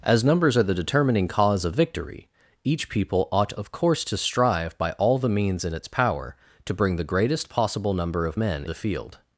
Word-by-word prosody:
As 115 0 +4
numbers 150 -2 +4
are 120 - +6
the 95 - 0
determining 105 - +2
cause 100 +1 +2
of 85 - -3
victory, 165 +2 -2 0.4
each 150 +4 -1
people 95 -3 -1
ought 100 +2 +1
of 105 -1 -10
course 170 -2 +1
to 105 - -3
strive 95 -5 +1
by 80 -1 -1
all 130 - +2
the 130 -1 0
means 100 -4 0
in 85 -3 -4
its 80 - -9
power - - -1 0.3
to - - -3
bring 100 -4 +1
the 85 - -3
greatest 110 - 0
possible 105 -1 -1
number 85 -1 -2
of 80 +7 -4
men 95 -10 -2
the - - -7
field. - - -6
100 Hz, 205 wpm, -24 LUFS, 90-125 Hz, 0.4 s, are